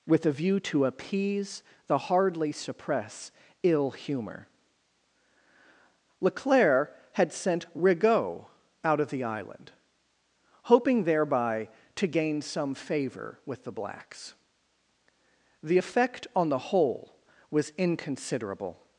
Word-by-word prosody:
With 160 +1 +4
a 155 - +5
view 185 +7 +1
to 145 -6 +1
appease 195 +9 -3 0.2
the 145 - +3
hardly 175 -1 +1
suppress 60 - -6 0.3
ill 150 -7 +3
humor, 125 -9 -7 1.7
Leclerc 185 - +4 0.2
had 175 -6 +2
sent 170 -3 -1
Rigaud 190 +6 +3 0.4
out 155 -2 +3
of 150 - 0
the 135 -3 -4
island, 110 -2 -8 0.9
hoping 240 -1 +6
thereby 125 - +1 0.3
to 200 - +1
gain 155 -3 0
some 145 -1 -4
favor 140 -2 -5
with - - -9
the - - -10
blacks. - - -11 1.3
The 170 +4 +4
effect 245 +7 +1
on 175 -4 +3
the 135 - +2
whole 125 - 0 0.3
was 150 0 0
inconsiderable. 140 - -4
155 Hz, 105 wpm, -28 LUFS, 140-190 Hz, 1.7 s, hoping